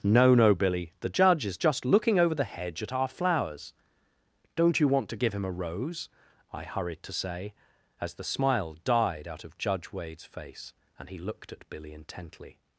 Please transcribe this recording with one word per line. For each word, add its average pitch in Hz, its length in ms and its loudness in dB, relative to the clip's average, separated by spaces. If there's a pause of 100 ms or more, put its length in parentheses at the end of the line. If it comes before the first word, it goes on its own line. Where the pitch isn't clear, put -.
"No, 123 300 8
no, 110 220 8
Billy; 90 460 0
the - 80 -2
judge 175 360 4
is 95 120 -4
just - 280 0
looking 214 340 4
over 170 140 4
the 151 100 -2
hedge 87 380 -6
at 107 100 -6
our 131 160 -2
flowers! 123 680 -4 (800)
Don't 170 240 2
you 151 80 4
want 131 220 2
to 120 60 -6
give 110 200 0
him 101 100 -2
a 95 60 0
rose?" 92 580 -4 (440)
I 80 120 -8
hurried 87 400 -4
to - 80 -12
say, 92 420 -6 (460)
as 87 140 -4
the 95 100 -12
smile 104 600 -2
died 95 440 0
out 80 160 -10
of 82 140 -16
Judge 95 340 -4
Wade's 82 320 -8
face - 480 -14 (260)
and 82 120 -14
he 95 80 -8
looked 95 340 -10
at - 180 -16
Billy 78 220 -12
intently. 78 680 -14 (180)